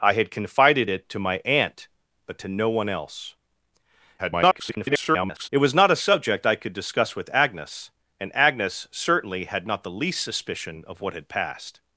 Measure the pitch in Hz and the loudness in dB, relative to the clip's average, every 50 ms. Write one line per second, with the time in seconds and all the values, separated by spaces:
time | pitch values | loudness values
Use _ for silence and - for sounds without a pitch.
0 | 98 101 101 113 107 92 - 113 104 92 - - 135 143 147 135 113 101 95 92 | 4 4 4 4 0 -2 -4 -8 -8 -2 4 6 6 6 6 4 0 -2 -2 -6
1 | _ _ - 104 98 92 92 95 - 123 139 147 113 82 _ - - _ _ _ | _ _ -8 -4 -2 -2 -2 -2 0 0 2 2 2 0 _ -14 -20 _ _ _
2 | _ _ _ _ _ - 90 - - 95 95 98 110 113 113 110 104 104 95 82 | _ _ _ _ _ -14 -14 -10 -10 -8 -4 -2 0 0 0 0 -2 -2 -4 -6
3 | 76 - - - - - _ _ _ _ _ _ _ _ _ _ _ _ _ _ | -8 -10 -14 -16 -16 -18 _ _ _ _ _ _ _ _ _ _ _ _ _ _
4 | _ _ _ _ - 87 82 87 85 180 - - - - - 107 98 135 139 - | _ _ _ _ -6 -4 0 4 4 4 4 2 -4 -8 -8 -6 0 0 0 0
5 | - - 160 - 92 98 - - - - - 139 139 135 127 175 196 190 170 - | 2 2 2 2 2 -4 -6 -8 -8 0 2 4 4 4 6 6 6 6 6 2
6 | - 202 202 170 - 117 104 - - 113 110 - - 110 90 98 90 - - 123 | 4 2 2 2 4 0 -2 2 2 2 0 2 -2 -8 -8 -6 -8 -4 0 0
7 | 113 - - - - - 87 131 147 131 98 80 76 - - - - - _ _ | 0 0 -2 -10 -10 -2 2 2 2 2 0 -10 -12 -12 -14 -16 -18 -18 _ _
8 | _ _ _ _ 98 92 - 127 143 151 135 120 101 92 - - - _ - - | _ _ _ _ -10 -6 2 4 4 4 4 2 -4 -4 -4 -8 -14 _ -12 -6
9 | - - 170 170 - 104 92 95 87 - 104 98 87 110 104 95 - 98 90 101 | 0 0 0 0 0 -4 -8 -8 -6 -6 -6 -6 -4 -4 -6 -6 -6 -10 -6 -4
10 | 143 185 170 - - - 110 - - - - - - - 78 80 80 - 92 - | -4 -4 -4 -6 -6 -6 -8 -8 -8 -8 -8 -8 -8 -12 -12 -14 -14 -16 -12 -8
11 | 98 95 87 82 73 _ - 101 87 78 - - - - _ _ _ _ _ | -8 -8 -8 -8 -14 _ -4 -4 -4 -4 -8 -12 -16 -18 _ _ _ _ _